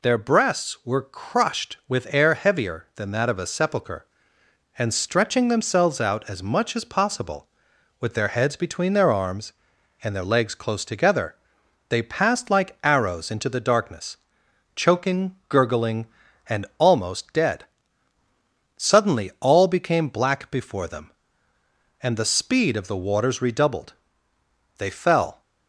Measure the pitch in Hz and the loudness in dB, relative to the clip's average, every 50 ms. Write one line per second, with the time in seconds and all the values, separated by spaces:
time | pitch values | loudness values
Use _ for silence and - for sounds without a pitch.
0 | - 120 120 110 107 - 143 202 262 254 - - - - - - _ 123 127 135 | 2 2 0 0 2 4 4 4 4 4 -2 -4 -8 -10 -12 -12 _ -4 -2 -2
1 | 131 _ - - - - - 240 233 175 - - - _ - _ _ - 127 127 | -4 _ -18 -20 -18 -2 0 0 0 2 0 -6 -8 _ -12 _ _ -4 -4 -4
2 | - - - 143 151 160 156 - - 202 196 160 110 90 80 78 - _ _ - | -2 0 2 4 4 4 2 4 2 2 2 2 -4 -4 -6 -10 -14 _ _ -8
3 | 107 98 101 110 117 123 110 92 90 - - - 156 156 - 123 - - 85 76 | -8 -4 -2 0 0 0 0 -2 -6 -8 -2 -2 -2 -2 -2 -6 -6 -8 -12 -12
4 | _ _ _ _ _ _ _ _ _ _ _ _ _ _ _ - 123 113 110 - | _ _ _ _ _ _ _ _ _ _ _ _ _ _ _ -4 -4 -2 -2 -4
5 | - - - 175 220 - - 254 247 240 240 226 - - - 180 175 170 147 - | -6 0 0 0 0 2 0 0 0 2 0 0 -2 0 2 2 2 2 0 -2
6 | 117 101 101 110 - - 101 90 92 98 127 196 233 - - 233 - _ - 190 | -2 -2 -2 -4 -6 -10 -12 -8 -6 -2 -2 -2 -2 -4 -6 -8 -8 _ -2 -2
7 | 196 208 - - - - 78 73 _ _ _ _ _ _ _ _ _ _ _ _ | -2 -2 -4 -8 -8 -8 -8 -12 _ _ _ _ _ _ _ _ _ _ _ _
8 | - 113 - 113 104 101 - 120 127 147 143 - 180 170 - - 175 185 202 208 | -8 -4 -2 -2 -2 0 0 0 0 0 0 -4 -8 -6 -4 -4 -2 0 2 2
9 | 190 156 110 98 95 92 92 101 - - _ _ _ _ _ _ _ _ _ _ | 4 4 2 0 -2 -4 -6 -8 -10 -14 _ _ _ _ _ _ _ _ _ _
10 | - 110 98 98 90 95 113 120 117 104 - _ - - 107 101 - - 117 - | -6 -6 -4 -4 -2 0 2 2 2 0 -6 _ -6 -6 -6 -6 -6 -10 -4 2
11 | 160 190 196 131 90 78 - _ _ _ _ _ _ _ _ _ _ _ 123 117 | 2 2 2 2 -4 -6 -10 _ _ _ _ _ _ _ _ _ _ _ -2 -2
12 | 117 _ - - 190 220 247 240 - - 202 196 190 - - _ - 143 147 135 | -2 _ -2 0 2 2 2 0 0 0 0 0 0 -2 -8 _ 0 2 2 4
13 | 113 92 87 82 87 - 110 107 - 131 117 123 110 127 120 117 - - 85 78 | 2 0 -4 -6 -8 -8 -8 -6 -6 -4 -6 -2 0 2 2 2 0 -4 -16 -16
14 | - - - _ _ _ _ _ _ _ _ _ _ _ _ - - 170 180 175 | -14 -16 -16 _ _ _ _ _ _ _ _ _ _ _ _ 2 4 4 4 4
15 | - 190 185 185 190 185 - _ _ _ - 139 131 117 123 117 113 113 110 113 | 0 -2 -2 -2 -4 -4 -8 _ _ _ 4 4 4 4 2 0 0 0 -2 -4
16 | 113 _ _ _ _ _ _ _ _ - 113 101 98 - _ _ 156 185 180 127 | -6 _ _ _ _ _ _ _ _ -6 -6 -6 -6 -10 _ _ 6 6 6 4
17 | 92 87 92 - - _ - 160 165 139 82 - - _ _ _ _ _ _ _ | 0 -6 -8 -10 -12 _ -2 0 0 0 -2 -6 -12 _ _ _ _ _ _ _
18 | _ _ _ _ _ _ _ _ _ _ _ _ _ _ _ _ - - - 214 | _ _ _ _ _ _ _ _ _ _ _ _ _ _ _ _ 0 6 6 6
19 | 202 202 151 113 98 92 - _ - 131 151 175 190 180 180 180 - - 165 165 | 6 4 0 0 -2 -6 -10 _ 4 6 6 6 6 4 2 -2 -2 0 0 0
20 | 160 135 - 110 123 131 139 - - _ - 131 - - - 98 87 78 82 73 | 0 -2 -2 0 0 0 0 -2 -4 _ -6 -6 -6 -6 -6 -6 -6 -6 -8 -14
21 | 73 - _ _ _ _ _ _ _ _ _ _ _ _ _ _ _ _ _ _ | -14 -16 _ _ _ _ _ _ _ _ _ _ _ _ _ _ _ _ _ _
22 | - 123 117 107 110 - - - - _ 254 262 233 156 104 107 95 - 104 92 | -4 -4 -2 -2 -2 0 -2 -2 0 _ 0 2 2 2 0 -4 -4 -6 -6 -4
23 | 90 101 101 104 113 131 120 - 131 123 110 - 147 147 123 80 - - _ _ | -2 0 0 2 2 0 -2 0 -2 -2 2 2 0 0 0 -4 -10 -12 _ _
24 | _ _ _ _ _ _ _ _ _ _ _ _ _ _ _ - 104 98 - - | _ _ _ _ _ _ _ _ _ _ _ _ _ _ _ -8 -8 -8 -8 -2
25 | - 175 165 127 87 71 - _ _ _ _ _ _ | 2 2 4 4 2 -2 -6 _ _ _ _ _ _